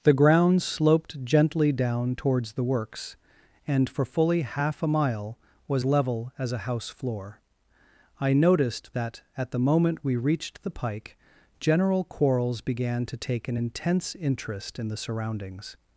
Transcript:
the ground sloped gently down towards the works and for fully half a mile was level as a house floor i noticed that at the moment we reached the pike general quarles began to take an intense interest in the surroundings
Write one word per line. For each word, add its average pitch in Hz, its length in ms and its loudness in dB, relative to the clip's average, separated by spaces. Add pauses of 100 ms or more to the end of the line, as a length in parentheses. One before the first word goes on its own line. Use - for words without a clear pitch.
the 147 100 8
ground 165 500 6
sloped 160 600 0
gently 151 480 2
down 123 440 -2
towards 127 380 -2
the 131 100 -4
works 120 540 -6 (500)
and 131 200 2
for - 160 -4
fully 165 380 0
half 147 400 -4
a 160 60 -2
mile 120 500 -2 (300)
was 131 180 0
level 127 540 0
as 123 140 -4
a 107 120 -6
house 123 240 -6
floor 104 520 -8 (800)
i 135 140 0
noticed 147 600 2
that 117 260 -6 (160)
at 127 140 -6
the 123 100 -4
moment 165 420 2
we 131 140 0
reached 143 460 -4
the 196 80 -6
pike - 480 -10 (420)
general 185 440 2
quarles 123 580 0
began 120 440 -2
to 123 100 -10
take 120 300 -6
an 120 100 -4
intense 120 640 -2
interest 127 600 -6
in 113 100 -4
the 107 80 -6
surroundings 107 800 -8 (200)